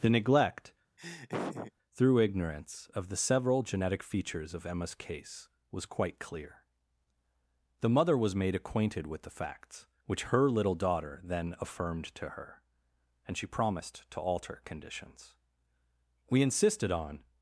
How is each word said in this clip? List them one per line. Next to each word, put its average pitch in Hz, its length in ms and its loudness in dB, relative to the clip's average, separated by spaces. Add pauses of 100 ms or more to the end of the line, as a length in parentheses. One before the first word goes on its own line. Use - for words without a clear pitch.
The 113 80 6
neglect, 117 640 4 (1200)
through 127 300 6
ignorance, 85 760 0
of 92 140 -6
the 98 80 -4
several 127 460 2
genetic 95 380 0
features 82 520 -6
of 85 120 -10
Emma's 87 300 -4
case - 540 -12 (220)
was 95 160 -8
quite - 320 -4
clear. - 480 -14 (1120)
The 113 80 4
mother 151 260 6
was 110 200 2
made 95 200 2
acquainted 107 520 -2
with 78 160 -10
the - 80 -16
facts, - 560 -12 (180)
which - 200 -4
her 135 260 4
little 101 240 2
daughter 82 480 0
then 85 360 -2
affirmed 82 460 -6 (120)
to - 140 -8
her, - 300 -14 (680)
and - 120 -6
she - 80 -8
promised - 640 -4
to - 100 -8
alter 87 400 -4
conditions. - 760 -14 (960)
We 131 140 6
insisted 139 480 2
on 78 320 -4 (200)